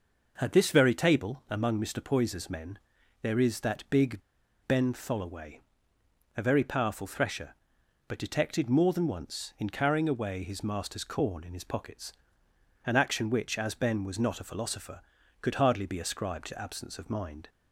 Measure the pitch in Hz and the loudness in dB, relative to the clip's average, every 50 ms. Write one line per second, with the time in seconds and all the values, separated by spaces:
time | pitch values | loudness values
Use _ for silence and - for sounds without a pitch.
0 | _ _ _ _ _ _ _ - 123 110 - 180 190 - - 151 131 127 117 - | _ _ _ _ _ _ _ -4 -4 6 6 6 6 8 6 8 8 8 6 6
1 | - 175 160 123 - 98 131 - _ - 107 104 110 117 113 104 107 - - 107 | 6 4 4 4 2 -4 -8 -10 _ -6 -2 0 0 0 2 0 -2 -4 -4 -8
2 | - - 139 131 120 110 - 87 - - 90 80 80 87 110 - _ _ _ _ | -4 0 2 2 2 0 -2 -8 -8 -8 -8 -8 -8 -12 -14 -16 _ _ _ _
3 | _ _ _ _ - 113 110 117 127 120 110 - - 117 104 - - _ - 139 | _ _ _ _ -4 0 2 4 2 2 2 0 -2 -4 -4 -4 -4 _ 4 4
4 | 139 120 - - _ _ _ _ _ _ _ _ _ - 131 131 127 127 120 - | 4 4 0 -10 _ _ _ _ _ _ _ _ _ 2 2 4 4 2 0 -4
5 | - - 123 107 92 85 90 85 78 76 - - _ _ _ _ _ _ _ _ | -4 -4 -4 -4 -4 -6 -8 -12 -12 -14 -16 -20 _ _ _ _ _ _ _ _
6 | _ _ _ _ _ _ _ - 104 123 139 147 127 - - 135 117 107 101 - | _ _ _ _ _ _ _ -2 2 4 4 4 4 2 0 0 0 0 -2 -4
7 | 98 - - - 139 107 - - 76 - - _ _ _ _ _ _ _ _ _ | -10 -10 0 0 0 0 0 -10 -10 -12 -16 _ _ _ _ _ _ _ _ _
8 | _ _ - - - - - 151 156 - - 170 143 110 123 151 175 185 170 175 | _ _ -6 -6 -6 -4 -2 -2 -2 0 0 -2 2 4 4 6 6 4 4 2
9 | 175 151 101 82 71 - - - - - _ _ 113 101 - - 139 143 151 156 | 0 0 -2 -4 -8 -10 -10 -12 -12 -12 _ _ -6 -6 -2 0 0 2 2 2
10 | 160 156 135 117 113 101 95 92 87 85 98 - - 104 104 101 95 - - - | 2 0 0 -2 -2 -4 -4 -6 -6 -8 -8 -6 -4 -4 -4 -4 -6 -6 -10 -12
11 | - - - - 147 107 90 80 82 87 90 90 - _ - 82 - - - _ | -10 -6 -2 -2 0 0 -2 -6 -10 -10 -12 -12 -8 _ -6 -6 -6 -10 -16 _
12 | - - - _ _ _ _ _ _ _ _ _ _ _ _ _ _ 123 117 131 | -16 -16 -16 _ _ _ _ _ _ _ _ _ _ _ _ _ _ 2 4 4
13 | 139 - - - 113 107 123 113 - - - - 107 110 - _ 131 117 110 104 | 4 4 0 -2 0 0 0 0 0 -2 -4 -4 -4 -4 -2 _ 0 0 0 0
14 | 98 95 90 104 117 113 92 - 104 - - 98 113 - - 104 - - 92 - | -2 -4 -2 0 0 0 0 -4 -12 -10 -8 -6 -6 -6 -6 -8 -10 -14 -16 -18
15 | - _ _ _ _ _ _ _ - 127 - - 139 127 123 101 98 90 98 87 | -18 _ _ _ _ _ _ _ -4 -2 2 4 4 4 4 2 -2 -4 -4 -6
16 | 82 - - - 110 95 85 76 - - - - 104 - - - - - - - | -4 -6 -6 -4 -4 -4 -4 -6 -8 -10 -10 -10 -10 -10 -10 -12 -12 -10 -12 -12
17 | 92 - 110 107 98 80 76 78 80 - _ _ _ _ | -6 -4 -4 -4 -4 -6 -10 -14 -16 -18 _ _ _ _